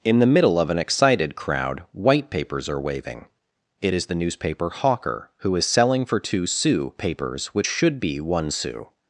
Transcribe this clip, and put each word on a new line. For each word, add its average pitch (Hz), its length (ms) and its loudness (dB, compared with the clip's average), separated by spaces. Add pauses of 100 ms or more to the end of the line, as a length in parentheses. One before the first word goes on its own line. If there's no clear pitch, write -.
In 113 140 4
the 120 80 8
middle 127 340 6
of 80 120 2
an 85 80 0
excited 90 560 2
crowd 67 560 -4
white 135 400 0
papers 69 360 -4
are 71 140 -4
waving. 67 440 -8 (560)
It 95 120 0
is 90 160 -2
the 90 80 -4
newspaper 85 540 -2
hawker, 110 600 -2 (100)
who 92 180 0
is 82 100 0
selling 127 380 2
for 110 160 -2
two 90 260 -2
sous 85 500 -2
papers 67 500 -6
which - 200 -2
should 156 340 0
be 76 220 -4
one 80 300 -2
sou. 58 400 -8 (200)